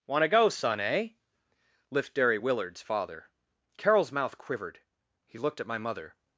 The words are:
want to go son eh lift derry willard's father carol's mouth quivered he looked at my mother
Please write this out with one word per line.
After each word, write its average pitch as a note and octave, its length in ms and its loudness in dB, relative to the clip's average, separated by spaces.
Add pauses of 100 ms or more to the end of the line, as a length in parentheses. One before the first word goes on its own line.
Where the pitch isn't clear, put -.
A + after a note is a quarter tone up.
want D3 160 2
to D#3+ 40 4
go G#3+ 220 6
son A2+ 300 -2
eh D3 300 -2 (800)
lift C3+ 240 -2
derry A#2+ 260 2
willard's G#2 440 -4
father F2 480 -6 (480)
carol's F#3+ 340 4
mouth C#3 260 -4
quivered G#2 420 -8 (460)
he - 120 -20
looked C3 240 -4
at A2 60 -6
my A2+ 120 -6
mother G2 360 -8 (240)